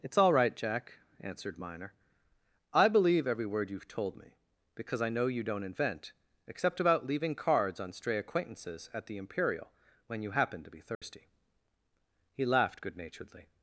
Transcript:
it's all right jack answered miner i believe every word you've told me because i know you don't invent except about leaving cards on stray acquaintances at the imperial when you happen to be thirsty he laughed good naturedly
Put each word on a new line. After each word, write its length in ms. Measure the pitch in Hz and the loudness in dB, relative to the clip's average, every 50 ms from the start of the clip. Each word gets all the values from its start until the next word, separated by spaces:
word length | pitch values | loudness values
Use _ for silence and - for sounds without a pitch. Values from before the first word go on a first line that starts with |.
| - | -10
it's 140 | 143 - | 2 4
all 160 | 202 196 185 160 | 6 8 8 8
right 220 | 131 123 113 - | 6 6 4 2
jack 380 | - - 110 107 120 - - - - _ _ _ _ | -2 -2 -2 -2 -2 -4 -8 -20 -20 _ _ _ _
answered 400 | - 98 87 - - 101 87 - | -10 -10 -10 -6 -8 -8 -8 -8
miner 340 | 90 87 85 82 92 101 _ _ _ _ _ _ _ _ _ _ _ _ _ _ _ _ - | -10 -10 -10 -10 -12 -14 _ _ _ _ _ _ _ _ _ _ _ _ _ _ _ _ 4
i 140 | 156 190 | 6 6
believe 400 | 220 214 214 185 175 175 170 135 | 8 6 6 6 6 4 4 2
every 180 | 131 117 110 113 | 2 0 0 -2
word 240 | 101 101 107 104 95 | -2 0 -2 -2 -2
you've 180 | 98 95 - | -6 -10 -10
told 300 | - - - 104 95 - | -8 -6 -4 -4 -4 -4
me 180 | - - - _ _ _ _ _ _ _ _ _ | -8 -20 -20 _ _ _ _ _ _ _ _ _
because 260 | - - - 131 113 | -14 -6 -6 -2 -2
i 100 | 117 113 | 0 0
know 180 | 113 117 123 | 0 0 0
you 160 | 131 127 120 107 | 0 0 -2 -2
don't 200 | 113 104 101 101 | -2 -4 -4 -4
invent 500 | 95 92 - 147 123 87 76 - - _ _ _ _ _ _ _ | -6 -2 -2 -2 -2 -2 -6 -12 -20 _ _ _ _ _ _ _
except 320 | - - - - 180 - - | -16 -8 -2 -2 -2 0 2
about 260 | 175 175 165 143 - | 4 4 4 4 2
leaving 300 | 131 143 147 156 160 147 | -2 -2 -2 -2 -4 -4
cards 440 | - - 165 156 120 101 95 90 - | -2 2 2 2 4 2 0 -2 -6
on 140 | 98 90 90 | -8 -8 -8
stray 240 | - - 120 110 | -6 -4 -2 -2
acquaintances 720 | 104 101 - - 170 180 - 107 - - 90 82 82 - - - | -2 -4 -4 -6 -6 -6 -6 -14 -12 -10 -10 -10 -10 -12 -10 -10
at 120 | 110 - | -10 -8
the 120 | - 107 | -8 -10
imperial 540 | 98 95 98 - - 180 135 90 80 - - _ _ _ _ _ _ _ | -10 -10 -8 -4 -2 0 0 -2 -4 -8 -16 _ _ _ _ _ _ _
when 160 | _ 117 110 107 | _ -8 -6 -6
you 80 | 104 | -2
happen 320 | 98 139 131 - - 82 80 | 0 0 0 0 -2 -14 -12
to 80 | - | -16
be 100 | 78 80 | -18 -18
thirsty 460 | - - 113 _ - - - - _ _ _ _ _ _ _ _ _ _ _ _ _ _ _ _ _ _ _ _ _ _ _ | -10 -10 -10 _ -10 -16 -16 -18 _ _ _ _ _ _ _ _ _ _ _ _ _ _ _ _ _ _ _ _ _ _ _
he 120 | - 131 | -4 0
laughed 360 | 123 131 131 113 90 - - | 4 4 4 4 2 0 -8
good 180 | - 95 80 | -10 -10 -8
naturedly 520 | 85 85 80 - - 90 - - 85 82 _ _ _ | -8 -12 -12 -12 -14 -14 -14 -14 -20 -20 _ _ _